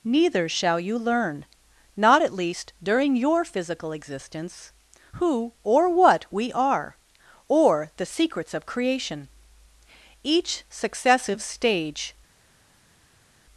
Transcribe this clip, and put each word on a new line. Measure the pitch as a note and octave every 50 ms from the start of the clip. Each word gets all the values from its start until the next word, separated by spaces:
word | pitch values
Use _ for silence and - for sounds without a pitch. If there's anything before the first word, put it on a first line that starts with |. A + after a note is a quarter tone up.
| _
Neither | A3+ B3 D4+ E4+ F4 - F#3 E3+ D#3+
shall | - - - F3 E3 E3+
you | F3 F#3+ A3+
learn, | A#3+ A3+ A#3 A#3 A#3+ A3+ E3+ D3 C#3+ D3+ _ _ _ _ _ _ _ _ _ _
not | G3+ G#3 A3 C4+ D#4
at | D#4+ -
least | - F#3+ F3+ E3+ F3 - - - _ _
during | E3+ F#3 G#3+ B3+ C#4+ C#4+ C4+
your | A#3+ A#3+ D4 E4 E4+ F4
physical | - - G3 E3+ E3+ E3 - - D#3
existence | D#3 D#3 - - C#3+ - - - - D#3 E3 F3+ - - - - _ _ _ _ _ _ _ _
who | - - F4 F4 C#4+ A3+ A#3 A#3 _ _
or | _ G#3 A#3 D4 F4 F#4
what | E4+ F4 F#4 D4+ F#3 D#3+ - _
we | - G3 A#3 A#3+
are, | - - C4 C4+ A#3 D#3+ C#3+ - - _ _ _ _ _ _ - - _ _ _
or | C4+ D#4 D#4+ A3+ E3 D3+ D#3 D#3 _
the | - F#3
secrets | - - - E4 E4 - F#3 D#3 -
of | - D#3 -
creation. | - - A#3+ B3 B3+ C4 C4 - - D#3 D3 C#3 - - - _ _ _ _ _ _ _ _ _ _ - - - - _ _
"Each | - C#4 D#4 F4 E4+ - - - - _
successive | - - - G#3+ - - - B3+ B3 B3+ - - G3 G#3+
stage | - - - - - A#3 G#3 F3 D#3+ D3+ D3 - - - - _ _ _ _ _ _ _ _ _ _ _ _ _ _ _ _ _ _ _ _ _ _ _ _ _ _ _ _